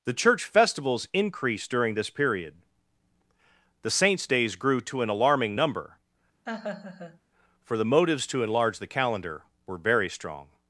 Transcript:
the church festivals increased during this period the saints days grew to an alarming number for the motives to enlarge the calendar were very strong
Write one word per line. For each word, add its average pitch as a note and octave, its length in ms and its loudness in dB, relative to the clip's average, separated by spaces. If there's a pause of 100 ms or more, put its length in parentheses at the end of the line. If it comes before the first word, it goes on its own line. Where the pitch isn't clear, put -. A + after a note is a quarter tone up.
the B2 120 -4
church A3+ 300 4
festivals C3+ 680 2
increased F3 560 -2
during A#2+ 240 2
this G#2 160 -2
period F#2+ 460 -2 (1300)
the A2+ 80 -2
saints F#3+ 340 2
days A#2 300 0
grew C3 260 0
to B2+ 220 -6
an A2 60 -2
alarming A2+ 500 2
number A2+ 420 -4 (1700)
for A2+ 140 -4
the A2 80 0
motives D3+ 400 2
to C3 160 -2
enlarge A2+ 340 0
the G2 100 -10
calendar G2 540 -4 (240)
were F#2 140 -10
very G#2 320 2
strong D2 400 -12 (200)